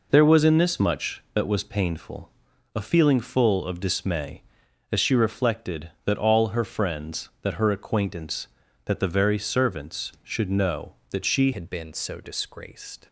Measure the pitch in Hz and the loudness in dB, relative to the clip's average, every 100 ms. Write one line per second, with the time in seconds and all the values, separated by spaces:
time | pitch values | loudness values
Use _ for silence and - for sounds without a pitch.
0 | _ 143 156 160 156 160 175 - 92 76 | _ 6 8 6 6 4 2 2 0 0
1 | - - _ 107 85 101 - - 90 80 | -6 -10 _ -2 0 -2 -2 -2 -2 -2
2 | - 80 85 _ _ _ _ 113 - 170 | -8 -14 -14 _ _ _ _ -10 0 4
3 | 151 131 - 131 117 95 78 90 92 - | 4 4 2 2 4 2 -2 -4 -4 -2
4 | 95 82 71 85 _ _ _ _ _ 104 | -2 -2 -4 -12 _ _ _ _ _ -2
5 | - 127 110 - 123 104 - 80 80 _ | 2 2 2 2 -2 -2 -6 -8 -10 _
6 | - 104 110 110 110 110 110 - 95 76 | -4 0 2 4 2 -2 -4 -2 -2 -2
7 | 78 71 - _ 101 85 107 101 - 107 | -8 -10 -12 _ -6 0 0 0 -2 -2
8 | 98 85 78 - - _ _ _ - 98 | -2 -6 -8 -10 -12 _ _ _ -6 -2
9 | 92 95 104 104 - 127 127 85 73 - | 0 2 2 0 -2 0 0 -2 -10 -12
10 | - - - - 98 98 95 76 - _ | -12 -14 -8 -4 0 2 0 -2 -8 _
11 | _ 95 - - 135 110 85 87 80 - | _ -6 -2 0 0 -2 -8 -10 -8 -10
12 | - 82 - - - - - - - - | -8 -10 -10 -10 -10 -12 -16 -18 -18 -20
13 | _ | _